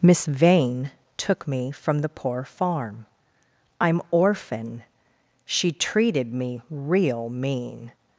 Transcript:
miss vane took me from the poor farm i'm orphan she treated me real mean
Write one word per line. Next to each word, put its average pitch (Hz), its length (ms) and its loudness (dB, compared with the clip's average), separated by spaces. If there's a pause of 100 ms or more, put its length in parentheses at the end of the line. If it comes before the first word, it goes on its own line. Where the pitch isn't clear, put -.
miss 175 220 6
vane 139 640 2 (240)
took - 320 -2
me 131 240 -4
from 147 280 -2
the 147 100 -2
poor 127 340 -4
farm 127 600 -4 (760)
i'm 170 220 2 (100)
orphan 117 720 0 (640)
she - 260 -2
treated 151 640 0
me 123 360 -6
real 143 580 0
mean 120 640 -6 (280)